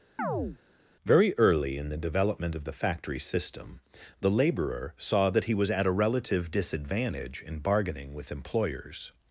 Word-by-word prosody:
Very - - +6
early 70 -3 +4
in 75 +1 -7
the 75 - -6
development 85 +1 -1
of 75 -2 -8
the - - -7
factory - - -4
system, - - -2 0.4
the 95 - +3
laborer 135 - 0
saw 95 -1 +6
that 95 - +1
he 115 - 0
was 100 0 +1
at 95 -2 0
a 95 - +3
relative 105 -4 0
disadvantage 100 - -1
in 80 0 -10
bargaining 90 -6 -1
with 75 -1 -11
employers. 75 - -5
95 Hz, 150 wpm, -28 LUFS, 75-105 Hz, 0.4 s, Very